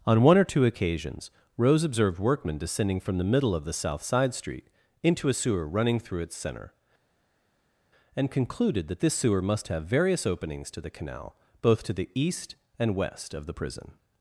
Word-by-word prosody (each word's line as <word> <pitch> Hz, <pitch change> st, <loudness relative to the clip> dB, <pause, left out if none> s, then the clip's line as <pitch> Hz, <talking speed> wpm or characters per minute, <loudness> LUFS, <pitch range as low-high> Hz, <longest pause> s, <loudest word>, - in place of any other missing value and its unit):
On 115 Hz, 0 st, +5 dB
one 160 Hz, +6 st, +11 dB
or 195 Hz, -, +8 dB
two 155 Hz, -7 st, +2 dB
occasions 85 Hz, -9 st, -2 dB, 0.3 s
Rose 145 Hz, +7 st, +5 dB
observed 115 Hz, -, +1 dB
workmen 100 Hz, -, 0 dB
descending 95 Hz, +4 st, -1 dB
from 95 Hz, -1 st, -3 dB
the -, -, 0 dB
middle 125 Hz, +3 st, +3 dB
of 80 Hz, -3 st, -4 dB
the 85 Hz, -, -6 dB
south -, -, -3 dB
side 125 Hz, 0 st, +1 dB
street 75 Hz, -, -9 dB, 0.4 s
into 165 Hz, -3 st, +3 dB
a -, -, +4 dB
sewer 100 Hz, -, -1 dB
running 115 Hz, +6 st, +1 dB
through 95 Hz, -6 st, -7 dB
its 85 Hz, -, -8 dB
center, -, -, -9 dB, 1.4 s
and 135 Hz, 0 st, -1 dB
concluded 160 Hz, -, -1 dB
that -, -, -8 dB
this 160 Hz, -3 st, +3 dB
sewer 100 Hz, -7 st, +2 dB
must 105 Hz, +3 st, -2 dB
have 80 Hz, -1 st, -5 dB
various 175 Hz, -, +2 dB
openings 75 Hz, -5 st, -4 dB
to -, -, -12 dB
the -, -, -10 dB
canal -, -, -12 dB, 0.3 s
both 115 Hz, -1 st, +4 dB
to -, -, -5 dB
the 95 Hz, -1 st, -5 dB
east 155 Hz, +7 st, -2 dB, 0.2 s
and 115 Hz, -4 st, 0 dB
west 95 Hz, -2 st, -5 dB
of 75 Hz, -, -10 dB
the -, -, -7 dB
prison. -, -, -9 dB
115 Hz, 190 wpm, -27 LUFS, 90-135 Hz, 1.4 s, one